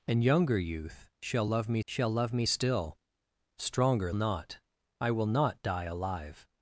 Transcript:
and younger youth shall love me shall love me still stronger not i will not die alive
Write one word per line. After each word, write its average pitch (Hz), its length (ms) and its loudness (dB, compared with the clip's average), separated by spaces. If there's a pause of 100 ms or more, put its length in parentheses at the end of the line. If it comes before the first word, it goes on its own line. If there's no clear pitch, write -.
and 117 160 4
younger 135 360 4
youth 82 500 -6 (120)
shall 113 240 0
love 110 240 0
me 113 180 0
shall 117 220 -2
love 117 220 0
me 120 140 0
still 107 520 -2 (600)
stronger 120 560 0
not 104 460 -4 (400)
i 120 120 0
will 110 140 0
not 123 360 0
die 90 220 -4
alive 85 640 -6 (140)